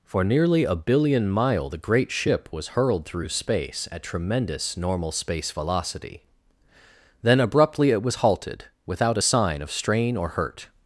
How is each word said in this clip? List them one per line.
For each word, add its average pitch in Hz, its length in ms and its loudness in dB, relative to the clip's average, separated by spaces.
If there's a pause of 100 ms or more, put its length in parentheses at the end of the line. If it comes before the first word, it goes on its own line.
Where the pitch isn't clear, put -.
For 95 200 -2
nearly 160 400 4
a 87 120 0
billion 123 540 2
mile 101 400 0
the 78 100 -8
great 117 320 0
ship - 420 -2
was 78 160 -8
hurled 117 380 0
through 85 220 -6
space - 640 -4
at 85 100 -10
tremendous 92 760 -4
normal 87 360 -2
space - 400 -6
velocity. 82 720 -4 (1000)
Then 123 180 6
abruptly 143 500 4
it 107 120 2
was 120 140 -2
halted, - 500 0 (200)
without 113 320 0
a 98 40 0
sign 90 400 2
of 73 100 -8
strain 117 460 0
or 85 140 -2
hurt. - 400 -6 (160)